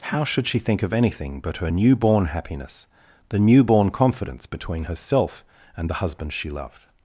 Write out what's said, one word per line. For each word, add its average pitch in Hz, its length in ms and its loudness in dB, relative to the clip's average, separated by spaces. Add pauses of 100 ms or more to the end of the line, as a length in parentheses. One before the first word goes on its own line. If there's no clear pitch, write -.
How 151 220 -4
should 135 240 -2
she 120 120 0
think 107 240 0
of 95 100 -2
anything 87 460 0
but 80 180 -6
her 82 140 -2
newborn 107 560 4
happiness 78 640 -8 (400)
the 104 100 -2
newborn 107 540 6
confidence - 560 -2
between 82 380 -8
herself 87 600 -2 (320)
and 82 140 -6
the 82 80 -4
husband 80 360 -6
she - 160 -8
loved? 71 380 -12 (180)